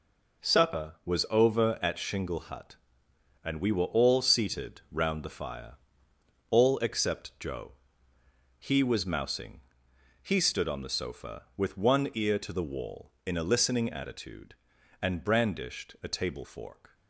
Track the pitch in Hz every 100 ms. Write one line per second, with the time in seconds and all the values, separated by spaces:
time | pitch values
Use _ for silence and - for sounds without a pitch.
0 | _ _ _ _ - 160 165 80 78 -
1 | - 87 - 110 113 110 113 - 87 -
2 | - 98 90 82 - - - - _ _
3 | _ _ _ _ 82 80 98 92 87 113
4 | 123 127 - - 101 - 60 - _ 73
5 | 80 78 71 - 67 60 58 60 _ _
6 | _ _ _ _ _ 113 127 135 117 -
7 | 95 82 - _ 80 62 - - _ _
8 | _ _ _ _ _ _ - 139 127 113
9 | 92 76 67 - 53 50 _ _ _ _
10 | _ _ - 196 - 101 78 71 65 -
11 | 62 62 57 55 _ - 98 - 107 139
12 | 139 110 104 101 - 90 78 67 57 50
13 | - _ - 85 82 117 - 123 113 71
14 | - - - 52 - - _ _ _ _
15 | 92 87 73 113 113 73 62 - - -
16 | - - 90 69 64 - 53 - - _